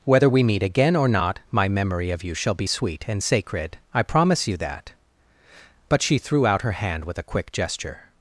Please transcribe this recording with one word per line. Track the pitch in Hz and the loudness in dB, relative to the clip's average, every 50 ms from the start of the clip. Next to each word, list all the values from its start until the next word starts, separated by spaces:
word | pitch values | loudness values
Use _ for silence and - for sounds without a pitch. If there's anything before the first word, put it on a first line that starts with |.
| _ | _
Whether | 139 131 131 143 | 4 6 6 6
we | 135 123 131 | 6 6 4
meet | 127 117 104 95 95 | 4 4 2 2 0
again | 98 - 131 131 156 180 | 0 2 2 4 4 4
or | 160 139 | 2 2
not, | 127 110 92 87 113 - - - _ | 2 2 2 2 0 -2 -6 -8 _
my | - 104 98 | 0 2 2
memory | 98 98 98 98 95 90 87 90 90 | 2 2 0 0 0 -2 -2 -2 -2
of | 90 82 92 | -4 -4 -4
you | 87 80 | -8 -6
shall | - - 120 98 | -4 -2 -2 -2
be | - 98 | -2 -4
sweet | 92 - - 127 95 90 - - - | -4 -4 -2 -4 -4 -4 -6 -8 -6
and | 107 98 | -6 -4
sacred, | - - 131 110 - - - 87 78 80 - - _ _ - | 0 0 0 0 0 -4 -6 -6 -6 -8 -10 -16 _ _ -2
I | 120 | -2
promise | 113 - - 156 170 185 175 - - | -2 2 2 2 4 4 2 0 0
you | 117 95 82 | -4 -4 -4
that." | 82 71 69 - _ - - _ _ _ _ _ _ _ _ _ _ _ - - - - _ _ _ _ | -6 -8 -8 -12 _ -20 -20 _ _ _ _ _ _ _ _ _ _ _ -20 -20 -20 -20 _ _ _ _
But | 147 135 | 0 0
she | - - 156 127 | 2 0 0 -2
threw | - - 147 147 127 | 0 0 0 2 2
out | 107 101 95 | 2 2 2
her | - 117 | 0 -4
hand | 90 - 107 95 82 78 78 | -4 -4 -4 -4 -4 -6 -6
with | 85 87 | -8 -8
a | 82 80 - | -8 -8 -4
quick | - 101 - - | -4 -4 -4 -4
gesture. | - - 92 85 - - - - 65 - - _ _ _ | -4 -4 -4 -4 -4 -10 -10 -12 -12 -14 -20 _ _ _